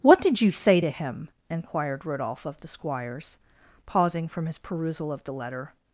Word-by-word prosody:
"What 310 +7 +11
did 350 - +4
you 210 -3 +7
say 185 -2 +6
to 170 -2 +1
him?" 145 +1 -7 0.2
inquired 155 -4 -4
Rodolph 140 -1 -4
of 150 0 -8
the 165 - -15
squires, 135 -3 -6 0.5
pausing 175 -3 +2
from 165 0 -5
his 160 -1 -5
perusal 160 -3 -4
of 140 - -7
the 140 - -7
letter. 130 +2 -8
160 Hz, 180 wpm, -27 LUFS, 140-170 Hz, 0.5 s, What